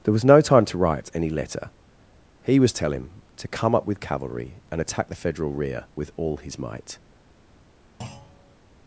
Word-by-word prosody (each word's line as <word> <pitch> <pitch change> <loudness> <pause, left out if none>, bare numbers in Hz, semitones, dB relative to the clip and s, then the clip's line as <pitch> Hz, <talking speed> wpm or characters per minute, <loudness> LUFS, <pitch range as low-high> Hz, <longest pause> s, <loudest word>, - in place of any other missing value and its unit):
There 105 - +2
was 110 +3 +1
no 140 +3 +11
time 120 -7 +6
to 90 - -6
write 80 -6 0
any 80 -1 -2
letter. 80 -1 -6 0.7
He 130 +3 +4
was 125 -6 +5
tell 75 -5 -2
him 65 -2 -11
to - - -11
come 115 +1 -1
up 115 - +2
with 105 -1 -4
cavalry 65 -7 -8
and - - -6
attack - - -4
the - - -11
Federal 75 -3 -4
rear 70 -3 -6
with 75 -1 -8
all 80 -3 -4
his - - -13
might. - - -11
80 Hz, 175 wpm, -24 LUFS, 75-110 Hz, 0.7 s, no